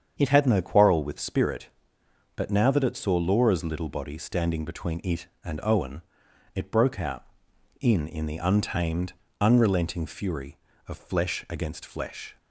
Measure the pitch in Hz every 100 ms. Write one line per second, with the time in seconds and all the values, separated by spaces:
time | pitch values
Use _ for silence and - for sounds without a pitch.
0 | _ - 139 143 135 101 - 104 104 82
1 | 71 71 - 139 85 65 - _ _ _
2 | _ _ _ - 98 101 117 131 123 -
3 | 101 90 85 107 123 90 82 78 78 73
4 | 69 73 - 90 85 80 78 - 85 82
5 | 90 82 - _ 87 78 107 107 67 73
6 | _ _ _ _ _ - 90 110 127 107
7 | 78 62 - _ _ _ _ _ 123 98
8 | 78 80 80 78 90 104 - 87 82 85
9 | 90 - _ _ 107 123 110 92 85 90
10 | 78 - 98 76 69 - _ _ - 82
11 | - 90 87 - - 82 80 76 - 78
12 | 69 - - - _